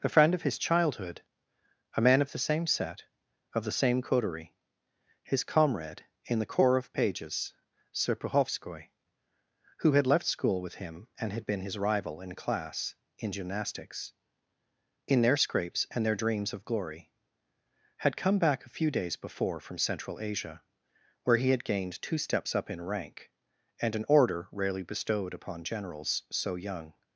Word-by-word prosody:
A - - +2
friend 155 +2 +7
of 175 - -2
his - - +1
childhood, 150 - +1 0.7
a - - 0
man 130 +4 +8
of 140 - -2
the - - -6
same 155 +2 +1
set, - - 0 0.5
of - - -1
the - - -3
same 125 -1 +3
coterie, 95 -11 -1 0.7
his 135 - +1
comrade 120 - +1 0.2
in 120 - 0
the 110 - 0
Corps 130 0 +5
of 130 -1 -2
Pages, - - -1 0.4
Serpuhovskoy, - - -1 0.9
who 155 -3 +5
had 140 -1 +6
left 140 +6 +4
school 90 -1 +1
with 90 - -8
him 90 +3 -10
and 110 -4 -3
had 115 +2 -5
been 100 -2 -1
his 100 +1 -5
rival 100 -5 -1
in 90 -1 -10
class, - - -3 0.2
in 105 - -4
gymnastics, 100 +2 -5 1.0
in 130 -3 +5
their 120 +5 +6
scrapes 85 -10 +1
and 115 -2 -1
their 110 - +3
dreams 110 -1 -1
of 100 - -9
glory, 90 -8 -4 0.9
had - - +2
come 195 +2 +3
back 150 -7 +3
a 120 - -18
few 155 +4 0
days 90 - -1
before - - -4
from - - -10
Central - - -1
Asia, 105 -2 -5 0.6
where 120 -1 +6
he 130 +2 +2
had 130 -2 +2
gained 95 -3 -2
two 160 - -1
steps 150 - -1
up - - -1
in - - -5
rank, 95 -4 -7 0.5
and 115 -2 +1
an 110 - -3
order 130 -13 +5
rarely 95 -1 -1
bestowed 105 0 -2
upon 85 -1 -9
generals 90 -6 -3
so 90 - -1
young. 90 -4 -7
110 Hz, 165 wpm, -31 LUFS, 95-130 Hz, 1.0 s, man